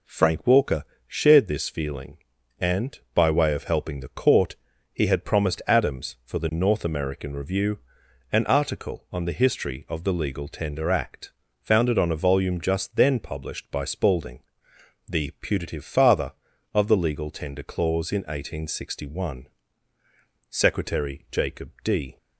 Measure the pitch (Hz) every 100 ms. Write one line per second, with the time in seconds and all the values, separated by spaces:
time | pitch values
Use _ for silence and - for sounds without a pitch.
0 | _ - 85 80 - 131 - 76 - _
1 | _ - 147 151 98 73 - - 76 69
2 | 67 76 _ _ _ _ 90 92 131 -
3 | _ - 82 80 78 73 - 80 76 69
4 | 67 - - 120 92 - _ _ _ -
5 | 95 92 - 104 98 - - 117 80 65
6 | - - _ 82 80 80 92 104 - 76
7 | 69 69 73 71 71 95 104 104 _ _
8 | _ _ _ 110 - 135 147 - - 64
9 | _ 90 85 80 127 - 71 65 - 82
10 | 92 87 73 69 73 - 78 73 80 90
11 | 65 - - _ _ _ - 110 123 107
12 | 85 80 92 95 92 90 87 92 - 110
13 | 135 131 - 69 69 69 _ 71 69 -
14 | 107 90 64 62 _ _ _ _ _ _
15 | - 87 73 _ - 98 85 78 - -
16 | 131 87 69 _ _ _ _ 104 104 101
17 | 85 73 76 - 73 69 71 - 82 82
18 | 80 101 - 76 - 78 80 - - -
19 | 71 80 87 64 64 _ _ _ _ _
20 | _ _ _ _ _ - 98 - 82 80
21 | 71 69 _ - 71 - 67 _ - 95
22 | 65 - _